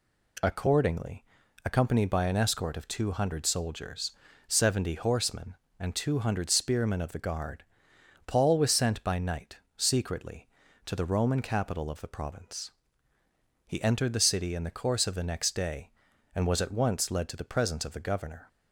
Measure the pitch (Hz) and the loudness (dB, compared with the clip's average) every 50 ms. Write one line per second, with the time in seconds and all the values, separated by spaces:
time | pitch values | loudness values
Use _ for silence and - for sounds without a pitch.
0 | _ _ _ _ _ _ _ - - 113 - - - 131 143 147 117 90 82 82 | _ _ _ _ _ _ _ 0 0 0 0 2 2 4 4 6 4 4 0 0
1 | - - 85 - _ _ _ _ _ _ _ - _ - - 127 127 123 123 117 | -4 -8 -10 -14 _ _ _ _ _ _ _ -8 _ 2 4 4 4 6 6 4
2 | 104 95 95 92 90 90 92 104 113 107 - - 92 82 78 92 - - - - | 4 4 4 2 4 4 4 2 2 2 0 -2 -2 -4 -4 -6 -6 -8 -4 -2
3 | 110 104 92 - 104 92 82 78 - - - 90 85 82 80 - - - - - | -2 -2 0 0 -2 -2 -2 -2 -2 -2 0 0 -2 -4 -6 -8 -10 -12 -8 -8
4 | - - - _ - - - _ _ - - - 113 110 98 101 90 85 80 - | -8 -8 -8 _ -20 -20 -20 _ _ -2 2 4 4 4 4 4 0 0 -2 0
5 | - 113 120 123 - - - 90 85 90 90 _ _ _ _ _ 92 90 87 - | 2 2 2 2 0 -2 -4 -6 -12 -12 -14 _ _ _ _ _ -4 -4 -4 -2
6 | - 147 147 135 110 117 104 92 87 - - - - - 123 120 117 110 98 90 | -2 0 0 2 2 2 0 0 0 0 0 0 2 2 0 2 2 2 0 0
7 | 85 - - 76 - 92 82 80 76 - - - - _ _ _ _ _ _ _ | -2 -4 -6 -6 -4 -4 -4 -4 -6 -8 -10 -12 -18 _ _ _ _ _ _ _
8 | - - _ _ _ - - 123 131 151 165 160 151 131 - - 131 117 107 - | -20 -20 _ _ _ 0 2 4 6 6 6 4 4 2 4 2 2 2 0 0
9 | _ 98 90 90 90 90 85 73 - _ - - _ _ _ - - - 131 127 | _ -2 0 0 0 -2 -2 -4 -6 _ -20 -20 _ _ _ -2 0 2 2 0
10 | 117 - 90 - - - 76 76 - _ _ _ _ _ _ _ _ - - 92 | 0 -2 -6 -8 -8 -12 -14 -14 -18 _ _ _ _ _ _ _ _ -6 -2 -2
11 | 87 82 95 104 113 123 131 135 127 - 117 104 95 - 87 82 78 76 76 - | 0 2 2 4 4 4 2 0 0 0 -2 -2 -2 -2 -4 -4 -4 -4 -6 -8
12 | - - - - 78 73 - - 92 _ - - - - _ _ _ _ _ _ | -10 -12 -8 -8 -8 -8 -8 -12 -16 _ -12 -12 -12 -12 _ _ _ _ _ _
13 | _ _ _ _ _ _ _ _ _ _ _ _ _ _ - - - 113 117 - | _ _ _ _ _ _ _ _ _ _ _ _ _ _ -6 0 2 2 2 2
14 | 131 123 117 113 - - - 92 87 87 87 85 85 82 - - - 127 127 120 | 0 -2 2 2 2 2 2 0 -2 -2 -2 -2 -4 -6 -6 -4 -2 -2 0 0
15 | - 104 92 92 87 87 82 - - - - - 90 82 76 69 - _ _ _ | -2 -2 -2 -2 -2 -2 -2 -2 -2 -2 -2 -2 -2 -2 -4 -6 -10 _ _ _
16 | _ _ _ _ _ _ _ 92 90 87 87 - 92 - 98 110 135 123 95 82 | _ _ _ _ _ _ _ 0 2 2 2 2 0 -2 0 0 2 2 2 0
17 | - - 92 87 85 - - - 85 _ - 131 120 101 80 76 - - - - | -2 -2 0 -2 -2 -2 -6 -10 -10 _ 0 0 0 0 -2 -4 -6 -6 -8 -8
18 | - 92 101 95 - 78 80 80 - _ _ _ _ _ | -4 -4 -4 -4 -4 -10 -12 -14 -18 _ _ _ _ _